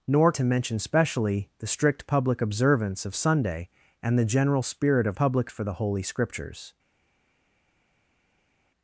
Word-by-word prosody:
Nor 150 +5 +6
to 135 - -1
mention 125 -2 0
specially 105 -7 0
the 110 - -10
strict 145 +6 0
public 130 -4 0
observance 110 -3 +1
of 100 - -8
Sunday 115 - 0 0.3
and 120 +1 +1
the 120 - +3
general 135 +4 +2
spirit 130 -1 +1
of 105 -3 -3
public 130 -2 0
for 110 - -7
the 105 -2 -5
Holy 100 -1 -3
Scriptures. - - -6
125 Hz, 135 wpm, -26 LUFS, 105-140 Hz, 0.3 s, Nor